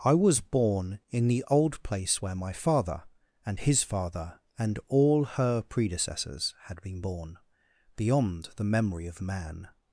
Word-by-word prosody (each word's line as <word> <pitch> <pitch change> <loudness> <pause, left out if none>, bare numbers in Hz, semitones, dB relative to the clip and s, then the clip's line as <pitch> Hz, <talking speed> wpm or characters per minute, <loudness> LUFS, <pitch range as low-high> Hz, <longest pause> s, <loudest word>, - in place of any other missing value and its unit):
I 140 +4 +6
was 175 - +6
born 100 -2 0
in 120 0 +2
the 120 +2 +2
old 145 +2 +3
place 95 -2 0
where 95 -2 -5
my 95 0 -6
father, 150 - 0 0.4
and 100 -2 -5
his 140 +5 +4
father, 85 -6 -6 0.2
and 110 -2 -2
all 145 +2 +5
her 125 -4 0
predecessors 105 -5 -2
had - - -13
been 95 -2 -10
born, 85 -2 -8 0.6
beyond 110 -8 0
the 105 - -5
memory 105 -5 0
of 85 +1 -11
man. 95 -1 -8
105 Hz, 150 wpm, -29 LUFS, 90-125 Hz, 0.6 s, I